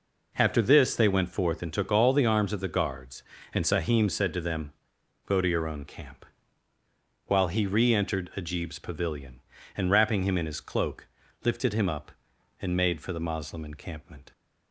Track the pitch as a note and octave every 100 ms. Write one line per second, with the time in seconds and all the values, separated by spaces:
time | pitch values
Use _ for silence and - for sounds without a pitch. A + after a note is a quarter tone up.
0 | _ _ _ - A2 - G#2 D3 B2+ -
1 | G#2+ F#2+ F2+ - F2 D#2+ F2 F2+ F2+ G#2+
2 | B2 C3+ A#2 G#2+ G2+ G2 F2+ F#2 D#2 C2+
3 | C2 - _ - - G2+ E2+ G2 E2+ A#2
4 | G#2 - F#2+ E2+ E2 D#2+ D2+ _ _ _
5 | _ _ - G2 F2+ E2+ D#2+ D2+ C#2 -
6 | C#2+ C#2 - _ _ _ _ _ _ _
7 | _ _ - G2 F#2 G2 G2 G#2 A#2+ A2
8 | G2 F#2+ F2+ - E2 F2 E2 - - E2+
9 | E2+ D2 C2 B1 _ - - - F#2 G2+
10 | A2 G#2 F#2+ F#2 D#2+ D2 - A2+ D#2+ -
11 | - _ _ _ A#2+ - A#2+ A2 F#2+ D2+
12 | - - _ _ _ _ F#2+ F2+ F2+ E2
13 | - E2 E2 D#2+ D#2 E2 D2+ D2+ - D#2
14 | - D2 C2+ _ _ _ _